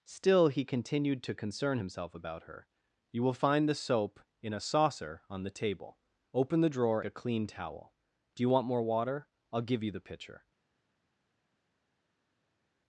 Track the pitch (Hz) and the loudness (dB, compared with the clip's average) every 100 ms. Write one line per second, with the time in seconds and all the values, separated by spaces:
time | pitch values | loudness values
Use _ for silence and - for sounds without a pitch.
0 | - - 190 190 160 135 127 127 113 147 | -20 0 6 8 6 4 0 -2 0 0
1 | 143 135 - 110 110 - 143 127 92 90 | 0 0 -4 -6 -6 -2 0 0 -2 -6
2 | 87 85 82 82 - 80 _ _ _ _ | -10 -10 -10 -10 -12 -18 _ _ _ _
3 | _ 117 127 123 143 147 151 139 - 120 | _ 0 0 2 4 4 2 -2 0 0
4 | 104 - _ _ 113 104 - 151 156 - | 0 -6 _ _ -8 -6 0 2 2 0
5 | 78 80 _ 95 95 - 110 92 - _ | -12 -12 _ -8 -8 -4 -4 -4 -10 _
6 | _ _ _ 123 131 165 165 135 117 110 | _ _ _ -2 0 2 2 2 0 0
7 | 104 - 123 113 107 - 82 78 - _ | -4 -8 -4 -2 -4 -8 -10 -12 -18 _
8 | _ _ _ - 123 131 120 123 113 113 | _ _ _ -2 2 2 2 0 2 0
9 | 117 143 143 _ _ 113 117 123 107 92 | 0 -4 -10 _ _ -6 -2 -2 -2 -6
10 | - 85 - - _ _ _ _ _ _ | -12 -16 -16 -20 _ _ _ _ _ _
11 | _ _ _ _ _ _ _ _ _ _ | _ _ _ _ _ _ _ _ _ _
12 | _ _ _ _ _ _ _ _ | _ _ _ _ _ _ _ _